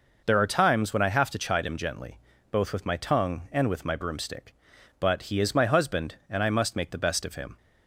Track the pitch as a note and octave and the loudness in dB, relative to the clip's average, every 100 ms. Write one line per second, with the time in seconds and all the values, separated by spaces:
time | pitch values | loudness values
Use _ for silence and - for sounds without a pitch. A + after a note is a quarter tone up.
0 | _ _ - G#2+ G#2 - F#3 A#2 G#2+ A2 | _ _ 2 4 4 4 4 4 0 2
1 | G2 B2 C3+ G#2+ - F2 D2+ E2 E2+ A#1+ | 2 2 0 -2 0 0 0 -4 -6 -8
2 | A#1+ - _ _ _ G#2 G2 G2 - F2 | -14 -16 _ _ _ -2 0 -2 -2 -4
3 | - C#3 F#2 E2+ F2 C#3+ B2+ F2+ - E2 | 2 2 2 -4 -4 0 0 0 -4 -4
4 | F2 D#2 - - - _ _ - - _ | -4 -6 -8 -10 -14 _ _ -20 -20 _
5 | F#2 F2+ - G2 G#2 C3+ A#2 D#3+ D3+ E2+ | 0 0 -2 -2 0 2 4 2 2 -4
6 | D#2+ - _ G2 G#2+ A2 A2+ G2 E2+ E2+ | -4 -10 _ -2 2 2 0 -2 -6 -2
7 | F2 - E2+ - B1+ - _ _ | -2 -2 -6 -10 -12 -14 _ _